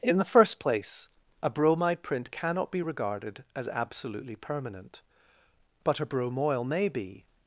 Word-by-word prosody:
In 175 - +5
the 195 - +4
first 225 +3 +8
place, 105 - -2 0.3
a - - +3
bromide 165 +3 +3
print 125 -2 -4
cannot 170 +2 -2
be 185 - -1
regarded 105 - -5
as 130 - -6
absolutely 115 -1 -5
permanent, 120 -9 -8 0.8
but - - +2
a 150 - -1
bromoil 130 0 0
may 170 +10 +1
be. 95 - -8
135 Hz, 145 wpm, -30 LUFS, 115-170 Hz, 0.8 s, first